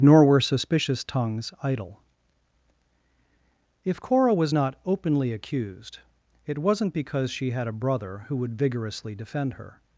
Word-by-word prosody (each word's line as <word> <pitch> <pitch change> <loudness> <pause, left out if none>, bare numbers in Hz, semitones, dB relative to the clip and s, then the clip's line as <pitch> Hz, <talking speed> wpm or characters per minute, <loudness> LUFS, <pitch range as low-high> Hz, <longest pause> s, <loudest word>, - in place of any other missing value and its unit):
Nor 150 +1 +12
were 140 -1 +7
suspicious 135 +1 +1
tongues 115 -4 -3
idle. 130 -10 -4 1.8
If 185 -2 -2
Cora 255 -2 +4
was 160 -6 +2
not 135 -3 +1
openly 150 -10 0
accused, 105 -1 -7 0.5
it 145 -1 -4
wasn't 200 +3 +1
because 140 -5 -3
she 130 0 -3
had 125 -1 -3
a 115 - -5
brother 110 -4 -4
who 140 - -2
would 120 -2 -4
vigorously 115 -5 -3
defend 130 +5 -5
her. - - -17
135 Hz, 140 wpm, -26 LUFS, 115-150 Hz, 1.8 s, Nor